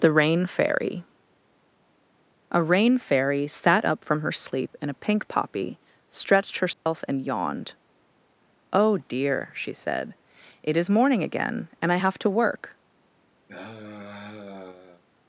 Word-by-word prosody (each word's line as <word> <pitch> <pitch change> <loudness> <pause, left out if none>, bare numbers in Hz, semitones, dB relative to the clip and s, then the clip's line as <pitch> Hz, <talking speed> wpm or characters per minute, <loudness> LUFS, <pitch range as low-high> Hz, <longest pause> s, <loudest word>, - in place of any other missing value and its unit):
THE 165 - +7
RAIN 160 +4 +4
FAIRY 180 0 -1 1.5
A 175 - +3
rain 205 +10 +5
fairy 140 - +1
sat 170 +3 +3
up 155 - 0
from 150 0 0
her - - -2
sleep 130 -1 -3
in 145 - -4
a 140 - -6
pink 210 +7 -1
poppy, - - -3 0.3
stretched 195 0 +2
herself, 165 -3 -2
and 135 -1 -2
yawned. - - -4 1.0
"Oh, 210 +1 +5
dear!" 135 +2 -2
she - - -6
said. - - -5 0.5
"It 155 +1 -1
is 170 +2 +1
morning 235 +2 +4
again, 230 +6 -3 0.2
and 170 +1 +3
I - - +3
have 190 +1 +1
to 210 - +2
work. 225 +2 -1
175 Hz, 125 wpm, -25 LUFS, 150-205 Hz, 1.5 s, THE